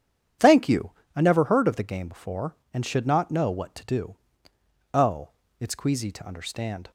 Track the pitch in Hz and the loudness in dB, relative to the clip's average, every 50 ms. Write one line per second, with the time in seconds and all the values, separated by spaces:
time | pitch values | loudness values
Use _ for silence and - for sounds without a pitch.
0 | _ _ _ _ _ _ _ _ - 277 320 269 - - 117 - - - _ _ | _ _ _ _ _ _ _ _ 8 8 8 8 6 2 0 0 0 -8 _ _
1 | _ _ _ 156 160 175 170 165 147 - 202 269 247 170 113 - 101 - 98 92 | _ _ _ 2 2 4 4 4 2 2 2 2 2 0 -2 -2 -8 -6 -8 -8
2 | 90 85 - - - 98 92 95 123 160 - _ _ _ - 127 123 - - 135 | -8 -10 -12 -14 -12 -10 -8 -6 -8 -8 -10 _ _ _ -8 -8 -6 -4 -4 -4
3 | 117 135 143 165 175 - 156 165 156 107 92 92 90 - _ - - - 131 120 | 0 0 0 0 0 -2 -4 -2 -2 -2 -2 -4 -8 -10 _ -20 -8 -6 -4 -4
4 | 85 87 101 _ _ _ _ _ _ - _ _ _ _ _ _ _ _ - 135 | -4 -8 -14 _ _ _ _ _ _ -20 _ _ _ _ _ _ _ _ 0 2
5 | 139 113 85 76 - - _ _ _ _ _ _ 120 - - - - 143 143 123 | 2 2 0 -6 -14 -18 _ _ _ _ _ _ -10 -10 -10 -4 -4 -4 -2 -2
6 | 113 104 - - - 101 92 - - - - - 113 113 101 92 90 - | -6 -8 -10 -12 -14 -14 -14 -12 -14 -12 -10 -8 -8 -8 -8 -10 -12 -16